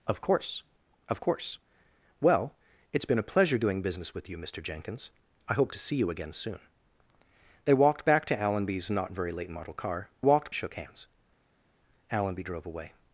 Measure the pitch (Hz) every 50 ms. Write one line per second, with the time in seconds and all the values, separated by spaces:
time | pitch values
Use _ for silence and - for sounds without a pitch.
0 | _ - 107 - - - 190 - - - - - - _ _ _ _ _ _ _
1 | _ - 117 - - - - - - - - - _ _ _ _ _ _ _ _
2 | _ _ _ _ 135 170 170 90 107 143 _ _ _ _ _ _ _ _ - 139
3 | - - 127 113 107 - - 190 190 160 135 113 113 104 95 95 92 95 85 90
4 | 85 - - 92 - - 92 82 82 - - - 76 - 80 78 - - 104 127
5 | - - _ _ _ _ _ _ _ - 110 131 135 - - - - - 151 135
6 | 110 85 85 80 80 78 80 - - 113 98 - - _ _ _ _ _ _ _
7 | _ _ _ _ _ _ _ _ _ - - _ _ 147 139 131 139 147 147 -
8 | - 160 151 156 - - 135 104 104 104 104 104 101 95 95 92 87 - 104 98
9 | 92 - 90 92 90 87 85 87 87 87 82 82 82 - 78 - - 101 87 87
10 | 104 - _ _ - 139 143 151 - - - - - - - - 76 - - -
11 | - _ _ _ _ _ _ _ _ _ _ _ _ _ _ _ _ _ _ _
12 | _ _ 117 107 101 98 92 92 85 92 87 82 - 90 80 82 80 80 - _
13 | _ _